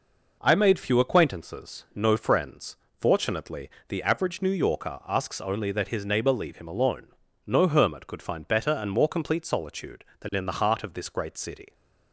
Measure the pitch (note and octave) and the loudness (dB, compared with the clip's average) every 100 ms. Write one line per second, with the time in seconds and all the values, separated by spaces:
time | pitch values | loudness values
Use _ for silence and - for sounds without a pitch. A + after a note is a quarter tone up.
0 | _ _ _ _ - E3+ G#3 F#3 - B2 | _ _ _ _ 2 6 6 4 4 2
1 | B2+ F3 D#3 F2 - C2+ - - _ G#2 | 6 4 4 0 -10 -14 -12 -18 _ 0
2 | A2 G#2+ - G2+ C#2 - - - _ _ | 2 2 4 2 0 -12 -16 -18 _ _
3 | A#2 G3 - E2+ - D2+ C#2 - _ F#2+ | 2 2 0 -4 -6 -10 -10 -18 _ -4
4 | E2+ A#2 F#3 - F#3+ F#3+ A2 D2+ D#2+ C#2 | 0 0 -2 -2 -2 2 0 0 -6 -10
5 | - G#2 - - G2 G#2 G2+ G2+ F#2+ A2 | -2 -2 -2 -8 -4 -2 -2 -2 -2 -4
6 | G2+ G#2 B2+ B2 D#2 - E2 F#2+ C3 C#2 | 0 0 2 0 -6 -10 -10 0 0 0
7 | - _ _ _ - B2 F3+ D3 G2+ C#2+ | -12 _ _ _ -2 0 4 4 2 0
8 | - F2 - E2 D#2+ A2 D3+ D3 G#2 G2+ | -12 -10 -8 -8 0 0 0 -2 -2 0
9 | D3+ E3+ D3+ D#3 - G#2+ D2+ - C#2+ A#1+ | 0 0 -2 -4 -2 -4 -4 -10 -14 -16
10 | - _ - G2 F#2 - G#2+ A2 F#2+ F2+ | -20 _ -6 -4 -4 0 2 0 -2 -10
11 | - - D#2+ - - - - _ _ _ | -8 -6 -6 -8 -12 -12 -18 _ _ _
12 | _ | _